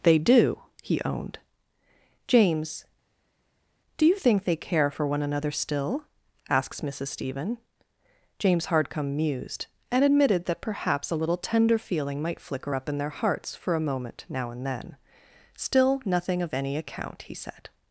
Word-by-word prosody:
'"They 165 -2 +8
do," 240 +11 +5 0.2
he - - -1
owned. - - -5 0.9
'"James, 165 -10 +4 1.1
do 310 - +4
you 345 +4 +7
think 235 - +3
they 170 -3 +1
care 155 -3 +1
for 150 +1 -2
one 145 +1 0
another 145 +1 -1
still?" 150 - -2 0.4
asks - - 0
Missus 140 -1 -4
Stephen. 140 - -4 0.8
'James 180 -4 +2
Hardcome 150 -4 0
mused 150 -4 -3 0.2
and 255 +3 +5
admitted 280 -11 +5
that 170 - -2
perhaps 200 -9 -2
a 165 - 0
little 165 +3 0
tender 225 +3 +3
feeling 150 -9 -3
might 170 +1 -3
flicker 135 +1 -5
up 130 +1 -4
in 145 0 -2
their 145 +1 -2
hearts 210 +7 -2
for 170 - -1
a 160 -1 -1
moment 130 -4 -5
now 125 -2 -4
and 125 +3 -8
then. 130 -3 -5 0.6
"Still, 265 0 +3
nothing 180 -2 0
of 165 -5 -4
any 135 +1 -2
account," 155 - -7
he - - -11
said. - - -11
160 Hz, 160 wpm, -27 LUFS, 145-205 Hz, 1.1 s, They